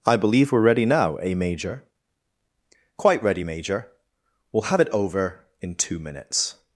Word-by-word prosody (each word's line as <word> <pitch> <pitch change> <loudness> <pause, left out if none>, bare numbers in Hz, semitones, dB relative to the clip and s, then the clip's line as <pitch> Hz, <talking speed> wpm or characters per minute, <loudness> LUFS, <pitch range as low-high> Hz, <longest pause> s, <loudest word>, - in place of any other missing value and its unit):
"I 115 +1 +5
believe 125 +7 +3
we're 120 -3 +4
ready 115 +1 +5
now - - +2
eh, 90 0 -3
Major?" 90 -3 -4 1.1
"Quite - - +4
ready, 90 - 0
Major. 80 -2 -6 0.6
We'll 110 +11 -1
have 190 - +4
it 165 - +4
over 95 -2 -3
in 90 -2 -9
two 85 - -1
minutes." 75 -3 -3
95 Hz, 150 wpm, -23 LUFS, 85-115 Hz, 1.1 s, I